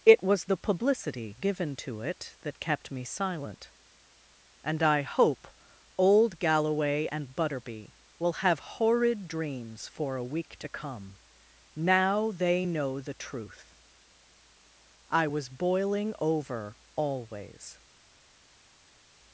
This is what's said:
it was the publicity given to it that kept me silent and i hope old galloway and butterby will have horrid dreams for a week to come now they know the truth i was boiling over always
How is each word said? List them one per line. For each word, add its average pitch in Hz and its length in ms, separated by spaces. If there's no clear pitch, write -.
it 220 200
was 190 220
the 185 120
publicity 165 800
given 180 380
to 107 240
it - 400
that - 180
kept - 300
me 131 140
silent 160 680
and 156 180
i 151 220
hope 160 440
old 202 440
galloway 151 720
and 143 240
butterby 127 580
will 170 240
have - 360
horrid 233 500
dreams 135 600
for 135 300
a 127 80
week 147 360
to - 100
come 101 480
now 190 560
they 180 340
know 143 380
the 139 140
truth - 600
i 160 180
was 147 240
boiling 196 720
over 135 560
always 123 840